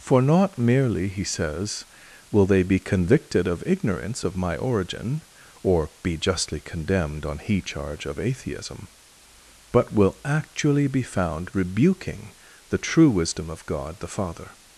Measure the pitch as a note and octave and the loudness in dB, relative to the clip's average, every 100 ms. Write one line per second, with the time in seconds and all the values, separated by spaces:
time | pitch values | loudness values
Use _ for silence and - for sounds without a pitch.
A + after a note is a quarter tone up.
0 | - C3 C3 E3+ G3 - A#2 C3 C3 F2 | 4 4 6 4 2 2 2 4 2 0
1 | G2 G2 F2+ - D#2+ D2+ G#2 - - - | -2 -4 -6 -2 -4 -4 -6 -8 -14 -20
2 | - - - G#2+ F#2+ F#2+ F#2 F#2 - G2 | -20 -20 0 2 6 4 4 0 2 0
3 | F2 D3+ - F#2+ F2+ E2+ - F#3 A#2 D2+ | 4 2 2 0 0 -4 -2 -2 -2 -2
4 | D#2+ A#2+ F#2 F#2 F2+ D#2 C3 A2+ F#2 - | -6 -4 -4 -2 -4 -2 -2 -2 -2 -6
5 | G#2+ D#3 - - - - - F2 D2+ - | -6 -6 -8 -20 -20 -4 2 2 0 -4
6 | F#2 D#2 G2 F2 - D#2 - E2+ D#2 F#2+ | -4 -2 -2 -2 -4 -8 -8 -8 -2 -2
7 | D2+ D2+ D2+ D2+ - G2 - D#2 C#2+ D2+ | -2 -6 -6 -8 -2 -2 -2 -10 -8 -8
8 | C#2+ D#2 G2+ C3 - B1+ - - - - | -8 -4 -4 -4 -8 -10 -12 -14 -16 -20
9 | _ _ - - - - - A#2+ B2 A2 | _ _ -20 -20 -20 -20 0 2 2 4
10 | F#2+ - C#3+ D3+ - - D3+ C#3+ C#3+ C3+ | 4 2 -4 -2 -4 -2 2 2 2 0
11 | A#2+ - F2 D#2 F2 G2 F2+ G2 E3 F#3 | -2 -2 -2 -2 -4 -2 -2 4 4 4
12 | - - G2+ - - - _ F#2 - - | -6 -10 -16 -20 -20 -20 _ -4 0 6
13 | D#3+ G2 E2 - D#2+ D#2+ - D#2 C#2+ E2+ | 6 6 0 -4 -8 -10 -6 -6 -6 -10
14 | E2+ - F#2 E2 - - - | -10 -6 -6 -8 -16 -20 -20